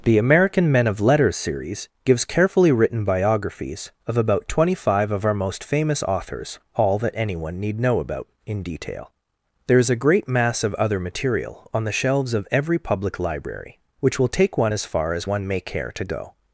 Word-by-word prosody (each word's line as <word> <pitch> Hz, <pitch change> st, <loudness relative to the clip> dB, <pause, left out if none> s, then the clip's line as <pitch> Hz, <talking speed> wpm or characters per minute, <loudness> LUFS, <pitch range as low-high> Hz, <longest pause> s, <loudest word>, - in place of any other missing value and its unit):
The 115 Hz, -2 st, +5 dB
"American 170 Hz, -, +5 dB
Men 120 Hz, -3 st, +4 dB
of 105 Hz, -2 st, -1 dB
Letters" 140 Hz, +7 st, +4 dB
series 65 Hz, -1 st, -6 dB, 0.2 s
gives 130 Hz, -2 st, +4 dB
carefully 185 Hz, -1 st, +4 dB
written 115 Hz, -3 st, +2 dB
biographies 100 Hz, +2 st, -2 dB, 0.2 s
of 115 Hz, -, -3 dB
about 110 Hz, -3 st, +1 dB
twenty 160 Hz, +4 st, +2 dB
five 105 Hz, -, 0 dB
of 100 Hz, -2 st, -3 dB
our 105 Hz, -1 st, +2 dB
most 95 Hz, -1 st, -4 dB
famous 150 Hz, 0 st, 0 dB
authors 95 Hz, -2 st, -5 dB, 0.2 s
all 100 Hz, +1 st, +3 dB
that 115 Hz, +1 st, -3 dB
anyone 90 Hz, -6 st, -5 dB
need 105 Hz, +2 st, -4 dB
know 125 Hz, 0 st, +2 dB
about -, -, -7 dB, 0.2 s
in 105 Hz, -3 st, -7 dB
detail. 85 Hz, -3 st, -10 dB, 0.6 s
There 125 Hz, -, +6 dB
is 125 Hz, 0 st, +4 dB
a 125 Hz, +1 st, -1 dB
great 165 Hz, +7 st, +4 dB
mass 120 Hz, -3 st, +1 dB
of 110 Hz, -2 st, -1 dB
other 105 Hz, -3 st, 0 dB
material 90 Hz, -1 st, -4 dB
on 110 Hz, -, -2 dB
the 110 Hz, -, -3 dB
shelves 130 Hz, +2 st, 0 dB
of 105 Hz, -3 st, -2 dB
every 155 Hz, +7 st, +1 dB
public 100 Hz, -, -4 dB
library, 85 Hz, -6 st, -7 dB, 0.2 s
which 130 Hz, -, +1 dB
will 125 Hz, -3 st, +1 dB
take 190 Hz, +1 st, +2 dB
one 110 Hz, -1 st, +2 dB
as 105 Hz, -, -2 dB
far 80 Hz, +2 st, -2 dB
as 85 Hz, +3 st, -6 dB
one 100 Hz, 0 st, -3 dB
may 95 Hz, -2 st, -2 dB
care -, -, -7 dB
to -, -, -7 dB
go. -, -, -8 dB
110 Hz, 195 wpm, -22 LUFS, 100-130 Hz, 0.6 s, There